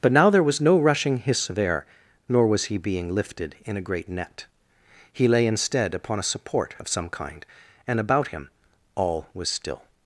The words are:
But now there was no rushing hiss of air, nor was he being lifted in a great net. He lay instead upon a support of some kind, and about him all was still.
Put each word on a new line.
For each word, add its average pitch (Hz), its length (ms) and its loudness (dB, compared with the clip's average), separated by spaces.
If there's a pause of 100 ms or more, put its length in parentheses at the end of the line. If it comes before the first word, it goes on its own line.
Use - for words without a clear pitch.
But 127 100 4
now 156 180 6
there 196 140 4
was 147 160 0
no 160 200 6
rushing 143 400 2
hiss - 300 -2
of 92 80 -6
air, 87 280 0 (420)
nor 120 200 4
was 107 180 2
he 104 120 -4
being 90 360 -4
lifted 92 420 -4 (100)
in 101 120 -4
a 98 40 -6
great 90 280 -6
net. 90 360 -8 (680)
He 123 140 2
lay 117 180 4
instead 110 480 0
upon 104 260 -4
a 92 40 -6
support - 560 -4
of - 100 -12
some 85 200 -4
kind, 78 360 -12 (420)
and 120 120 0
about 131 300 0
him 71 200 -10 (460)
all 85 400 -2
was 87 140 -6
still. - 400 -8 (180)